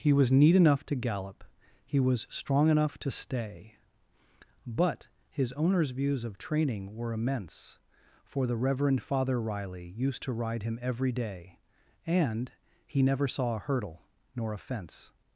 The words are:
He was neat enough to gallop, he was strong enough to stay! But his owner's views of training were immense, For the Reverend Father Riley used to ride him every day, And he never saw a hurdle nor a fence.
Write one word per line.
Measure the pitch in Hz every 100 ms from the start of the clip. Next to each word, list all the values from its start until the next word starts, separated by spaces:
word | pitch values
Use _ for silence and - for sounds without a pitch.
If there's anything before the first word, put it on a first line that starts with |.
He | 151
was | 139 123
neat | 131 151
enough | 185 165 139 -
to |
gallop, | 131 120 101 95 - - _ _ _
he | _ 139
was | 127 123 -
strong | - - 139 156
enough | 151 151 -
to | 143
stay! | - - 127 107 87 104 _ _ _ _ _ _ _ - _
But | 123 113 175 120 - _ _
his | - 123
owner's | 143 165 190 147
views | 127 139 135
of | 113 95
training | - 151 151 107 98
were | 110 117
immense, | 110 120 131 87 - - - _ _ _ _
For | _ 139 127
the |
Reverend | 117 131 135 143 135
Father | - 135 131 123
Riley | 110 101 98 90 87
used | 101 135 -
to | -
ride | 117 113 113
him | 107 113
every | 123 117 131
day, | 123 113 92 87 _ _ _ _ _ -
And | 180 135 110 127 _ _ _ _
he | 139
never | 135 131 139
saw | - 123 110
a |
hurdle | - 131 101 82 _ _ _
nor | - 117
a | 107
fence. | - 117 87 - - _ _